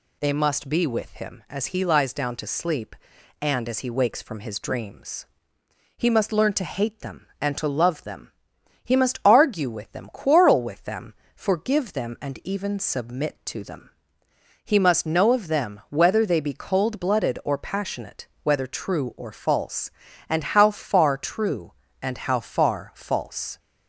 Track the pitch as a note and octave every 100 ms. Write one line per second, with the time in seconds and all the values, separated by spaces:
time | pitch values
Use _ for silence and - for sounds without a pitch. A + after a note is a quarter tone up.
0 | _ _ D3 C#3+ D3+ C3+ C3+ D#3+ D#3 A#2
1 | - - G2+ G2+ _ C#3+ - F3+ F#3 D3+
2 | C3+ - B2 A#2+ G#2 - F3 C#3+ A2 -
3 | _ - _ _ D3+ C3+ A#2 A2 B2 A#2+
4 | B2 - - G#2+ A2 G2+ - B2+ G#2 D2+
5 | - - - _ _ _ _ _ _ _
6 | A#3+ A3+ G#3 G#3+ G#3+ G3 F3 - G#3 _
7 | A#2 D2+ - _ D3 C#3 D3+ C#3+ F3 D#3+
8 | - E2+ - _ _ _ _ _ - C4
9 | B3+ - G3+ A#3+ D4+ E3+ C3 A2 - -
10 | G2+ - C4 D#4+ F4+ D3 A#2+ G2 - G2+
11 | A2 _ _ _ - E3+ - C#4+ A#3 C#3
12 | A#2 A#2+ C#3 C3 F#3 G3 G3+ G3+ - C3
13 | A#2 B2+ D3+ - - A2 - - - _
14 | _ _ _ _ _ _ - G#3 F#3 E3
15 | D#3 E3+ G#3+ B3+ E3+ D#3 A2 G#2 _ D3
16 | F3 G#3+ G#3 E3+ C#3+ C3+ - F#3+ G#3+ G3+
17 | F3+ G#3+ E3 D#3+ - C#3+ - G3+ G3+ -
18 | G2+ - - _ D3+ C#3+ C3 - - F3
19 | B2+ - A2 - - C3 - - - _
20 | - - - D#3+ C#3+ G#3+ G#3+ G3+ - G3
21 | D3+ C3+ - - G#3+ A#2 F2 _ _ _
22 | C3+ B2+ - B2 - - C#3+ F#2+ F#2 -
23 | - A#2 - - - - _ _